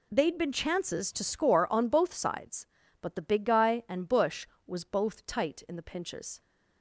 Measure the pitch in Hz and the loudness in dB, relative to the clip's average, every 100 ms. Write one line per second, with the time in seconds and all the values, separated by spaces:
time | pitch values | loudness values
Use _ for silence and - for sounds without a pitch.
0 | _ 214 320 339 320 247 302 359 - 165 | _ 2 2 0 -4 -2 0 -2 -2 -4
1 | 196 - 202 - 294 170 175 226 233 294 | -6 -6 -8 0 4 4 4 0 4 2
2 | 349 - - - - - - _ _ _ | 2 -2 -4 -4 -10 -16 -16 _ _ _
3 | 170 185 160 208 208 226 226 233 - 185 | -8 -8 0 0 4 4 4 2 -4 -8
4 | 180 247 160 - - _ - 180 - 202 | 2 4 4 0 -14 _ -10 -10 -4 -2
5 | 214 - - - 165 - - 170 - 180 | -2 -4 -6 -4 -4 -6 -12 -12 -10 -10
6 | 175 - - - _ _ _ _ | -8 -10 -12 -14 _ _ _ _